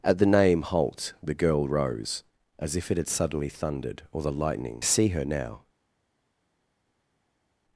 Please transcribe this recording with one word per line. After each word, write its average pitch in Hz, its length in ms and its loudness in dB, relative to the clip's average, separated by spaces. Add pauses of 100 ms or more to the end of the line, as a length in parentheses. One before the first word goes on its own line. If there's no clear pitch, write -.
At 95 140 4
the 101 80 6
name, 98 380 6
Holt, - 580 -2
the 76 140 -4
girl 76 320 2
rose 67 560 -2 (380)
as 78 140 -4
if 90 160 -4
it 90 60 0
had 80 100 -2
suddenly 76 420 -2
thundered, 69 640 -6
or 80 100 -6
the 73 100 -2
lightning 62 520 -4
see 110 280 2
her 80 160 -2
now. 67 380 -6 (2250)